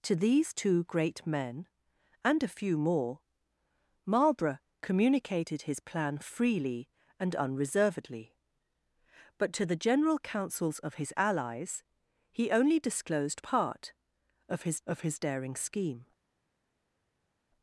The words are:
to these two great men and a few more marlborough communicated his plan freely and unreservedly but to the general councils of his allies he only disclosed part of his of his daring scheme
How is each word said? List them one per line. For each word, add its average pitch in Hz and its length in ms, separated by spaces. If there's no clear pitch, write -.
to 202 120
these 240 380
two 175 320
great 160 420
men 143 400
and 302 180
a 254 60
few 180 300
more 151 440
marlborough 208 540
communicated 190 840
his 143 160
plan 147 380
freely 147 720
and 180 160
unreservedly 139 1000
but 202 160
to 208 120
the 175 100
general 285 440
councils 190 600
of - 160
his - 200
allies 151 680
he 233 200
only 285 280
disclosed 156 680
part - 500
of - 140
his 160 240
of - 140
his 156 180
daring 135 380
scheme 147 500